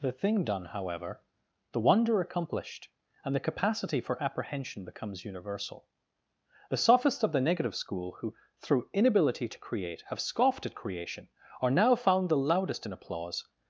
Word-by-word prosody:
The 135 Hz, -3 st, 0 dB
thing 195 Hz, -, +1 dB
done, 95 Hz, -4 st, -3 dB
however; 90 Hz, -3 st, -6 dB, 0.5 s
the 120 Hz, -, 0 dB
wonder 220 Hz, -, +5 dB
accomplished; 175 Hz, -2 st, -5 dB, 0.4 s
and 135 Hz, 0 st, 0 dB
the -, -, -2 dB
capacity 200 Hz, -, 0 dB
for 125 Hz, +5 st, -4 dB
apprehension 135 Hz, -7 st, -4 dB
becomes 100 Hz, 0 st, -9 dB
universal. 100 Hz, +1 st, -7 dB, 0.8 s
The -, -, 0 dB
sophists 250 Hz, +1 st, +5 dB
of 215 Hz, -, +3 dB
the 140 Hz, -4 st, +2 dB
negative 165 Hz, +4 st, +1 dB
school 90 Hz, -2 st, -5 dB
who, -, -, -5 dB, 0.2 s
through 130 Hz, -4 st, 0 dB
inability 200 Hz, -, +4 dB
to -, -, -12 dB
create, 85 Hz, -4 st, -6 dB
have -, -, -5 dB
scoffed -, -, +2 dB
at -, -, -11 dB
creation, 85 Hz, -3 st, -7 dB, 0.3 s
are 125 Hz, -, +4 dB
now 220 Hz, -, +6 dB
found 190 Hz, -6 st, +3 dB
the 155 Hz, -, +4 dB
loudest 165 Hz, +6 st, +1 dB
in 105 Hz, -, -6 dB
applause. 85 Hz, -1 st, -6 dB
135 Hz, 160 wpm, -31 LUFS, -, 0.8 s, now